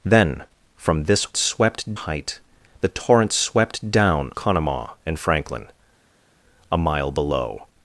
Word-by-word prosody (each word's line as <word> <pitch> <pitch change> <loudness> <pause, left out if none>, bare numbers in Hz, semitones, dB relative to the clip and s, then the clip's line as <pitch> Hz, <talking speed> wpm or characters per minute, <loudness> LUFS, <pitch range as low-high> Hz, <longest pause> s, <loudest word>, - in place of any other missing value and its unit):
Then 95 - +4 0.3
from 75 -2 -1
this 100 +4 +3
swept 110 -1 +1
height 75 -7 -6 0.4
the - - +2
torrent 115 -4 +3
swept 110 -1 +1
down 90 - +3
Conemaugh 70 -6 -1
and 80 -1 -4
Franklin, 80 -2 -2 1.1
a 80 - +3
mile 75 -4 0
below. 75 +1 -3
80 Hz, 115 wpm, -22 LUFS, 75-110 Hz, 1.1 s, Then